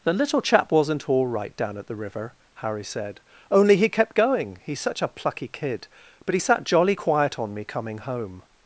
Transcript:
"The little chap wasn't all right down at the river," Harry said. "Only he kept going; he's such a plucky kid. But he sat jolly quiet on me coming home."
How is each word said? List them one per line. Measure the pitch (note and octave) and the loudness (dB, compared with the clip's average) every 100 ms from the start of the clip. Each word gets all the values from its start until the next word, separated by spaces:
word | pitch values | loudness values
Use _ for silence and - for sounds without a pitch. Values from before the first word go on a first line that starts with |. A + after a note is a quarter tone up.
"The | D#3+ | 0
little | F#3+ C#4+ C#4+ | 0 0 0
chap | - - - | 4 2 4
wasn't | D#3 D3+ D3+ - | 2 2 -2 0
all | C3 B2+ | 2 2
right | A2 G#2 | -2 -6
down | - G#2+ G2+ | -6 -6 -6
at | |
the | - | -10
river," | G#2+ G#2 G#2+ A#2 _ _ | -10 -8 -8 -10 _ _
Harry | - A2+ G#2+ | -8 -6 -6
said. | G2+ A#2+ G#2 G2 _ - _ | -6 -8 -8 -12 _ -20 _
"Only | G3 G3+ | 4 6
he | G3 A3 | 6 4
kept | - A3 | 2 2
going; | - A#3 B3 A2 F#2 | 4 2 2 -2 -10
he's | - C#3+ | -10 -6
such | - - | -6 -4
a | C#3+ | -6
plucky | - D3+ - C#3 | -2 -6 -4 -12
kid. | - C#3+ A2 - - - _ | -6 -6 -6 -10 -20 -20 _
But | - | -2
he | F#3 | -2
sat | - A#3+ | 2 0
jolly | - E3+ F#3 | 4 2 4
quiet | G3+ - D3+ D3 - | 0 0 2 0 -2
on | A2 | -6
me | G#2 | -8
coming | G#2 B2 A2+ G#2+ | -6 -6 -6 -8
home." | A#2+ B2 G#2 F#2 _ _ | -8 -8 -8 -12 _ _